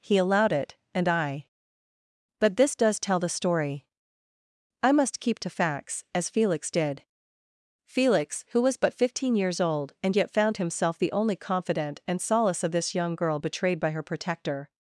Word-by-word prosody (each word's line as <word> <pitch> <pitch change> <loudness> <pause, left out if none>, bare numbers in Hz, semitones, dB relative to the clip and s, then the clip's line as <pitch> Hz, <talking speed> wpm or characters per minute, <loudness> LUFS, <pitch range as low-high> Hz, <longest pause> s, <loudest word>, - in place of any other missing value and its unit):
"He 205 -3 +2
allowed 195 +3 +4
it 145 -3 -2 0.2
and 180 -1 0
I 150 -5 0 0.9
But 215 -3 +3
this 275 +2 +5
does 215 -3 +3
tell 190 -2 +1
the 175 0 -2
story. 150 -6 -1 1.0
I 250 - +7
must 280 -4 +3
keep 230 -3 -1
to 185 - -5
facts 165 -5 -2
as 175 -2 -1
Felix 190 -9 0
did 150 -5 -1 0.8
Felix, 255 - +1
who 240 0 +3
was 260 0 +2
but - - +2
fifteen 250 0 0
years 185 -3 0
old 150 -5 -1
and 190 +1 0
yet 195 -3 +2
found 215 0 +2
himself 170 -2 -1
the 180 - 0
only 205 0 +1
confidant 175 -5 -3
and 180 0 -2
solace 215 -5 +2
of 175 - 0
this 170 +3 -1
young 170 -2 -1
girl 165 -2 -1
betrayed 165 +3 -2
by 160 - +1
her 155 0 -5
protector. 160 -3 -6
180 Hz, 175 wpm, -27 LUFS, 160-210 Hz, 1.0 s, I